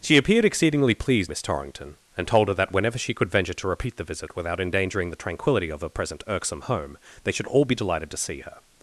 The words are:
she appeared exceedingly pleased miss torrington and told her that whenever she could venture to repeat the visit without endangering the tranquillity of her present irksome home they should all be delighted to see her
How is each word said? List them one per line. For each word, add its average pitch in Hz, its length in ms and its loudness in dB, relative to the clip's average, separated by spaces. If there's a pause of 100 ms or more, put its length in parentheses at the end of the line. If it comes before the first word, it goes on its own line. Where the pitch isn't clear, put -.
she 156 140 6
appeared 214 280 6
exceedingly 147 500 4
pleased 101 360 0
miss 78 160 -8
torrington 71 540 -6 (200)
and 87 120 -4
told 107 180 6
her 98 80 0
that 95 160 0
whenever 107 260 0
she 120 160 -4
could 110 180 -2
venture 90 240 0
to - 140 -4
repeat 92 280 -4
the - 80 -8
visit 80 320 -10
without 85 240 -4
endangering 92 500 0
the 82 60 -10
tranquillity 90 540 -2
of 76 100 -8
her 82 80 -6
present - 400 -6
irksome 90 340 -4
home 73 340 -4 (280)
they 98 80 0
should - 160 -6
all 139 160 4
be 139 100 0
delighted 82 380 -2
to - 40 -10
see 73 240 -8
her - 200 -18 (220)